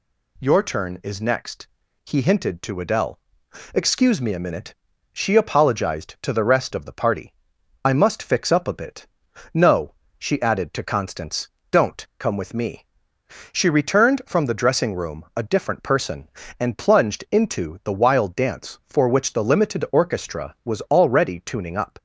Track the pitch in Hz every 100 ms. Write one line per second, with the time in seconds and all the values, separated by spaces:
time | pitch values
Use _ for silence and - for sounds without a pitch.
0 | _ _ _ - 131 175 - 117 92 90
1 | 104 95 110 117 - - - _ _ _
2 | - 143 123 202 113 87 - 90 85 110
3 | 71 - _ _ _ - - - - -
4 | 254 180 120 90 87 82 - _ _ _
5 | _ - - 214 208 147 151 110 95 80
6 | - - - 113 107 127 - 92 71 -
7 | 117 90 57 _ _ _ _ _ 139 135
8 | 208 - - 123 - 175 135 90 78 -
9 | _ _ _ - - 160 170 104 73 _
10 | _ _ - 147 117 101 82 - - 104
11 | 92 - 80 - - _ _ 175 117 -
12 | - _ 117 101 95 117 117 - _ _
13 | _ _ _ - - - 185 151 147 202
14 | 233 269 - 180 135 110 123 135 120 90
15 | 82 78 - - 110 190 - - - 135
16 | - 73 - - - - 123 110 - 208
17 | 117 104 - 208 220 - 80 95 - 98
18 | 120 135 101 87 127 - - - _ -
19 | 127 131 - 117 107 165 214 165 - 147
20 | 175 - - 82 71 - 120 110 - 160
21 | 156 131 165 87 - 113 85 90 - -